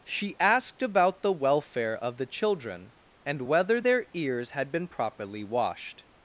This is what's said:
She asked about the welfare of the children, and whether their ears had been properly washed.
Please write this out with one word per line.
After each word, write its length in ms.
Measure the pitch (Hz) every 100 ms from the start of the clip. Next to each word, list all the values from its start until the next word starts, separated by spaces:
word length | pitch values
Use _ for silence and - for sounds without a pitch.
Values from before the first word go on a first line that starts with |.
She 360 | - - 202 -
asked 420 | 180 247 - -
about 400 | 254 196 180 185
the 100 | 202
welfare 640 | 175 135 147 - 127 113 110
of 200 | 123 123
the 80 |
children, 680 | 131 - 214 185 117 90 98 _ _ _
and 180 | 139 143
whether 380 | 127 160 190 233
their 280 | 247 254 -
ears 380 | 175 143 123 120
had 200 | 143 139
been 160 | 165 175
properly 580 | - 113 - 101 107
washed. 640 | 101 120 104 87 - - _ _